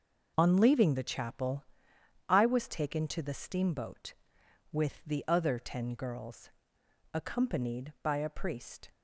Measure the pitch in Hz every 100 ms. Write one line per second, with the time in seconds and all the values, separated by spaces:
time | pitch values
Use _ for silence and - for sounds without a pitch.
0 | _ _ _ - 175 180 233 285 175 131
1 | 127 - 117 - 127 139 - _ _ _
2 | _ _ - 190 233 247 - - 147 156
3 | 156 - 143 139 - 180 185 131 110 -
4 | - - _ _ _ _ _ 151 151 -
5 | 151 147 - 175 165 120 - 131 120 120
6 | 131 120 117 - - _ _ _ _ _
7 | _ 156 - - 247 151 120 120 135 -
8 | 156 147 151 - 190 120 - - - _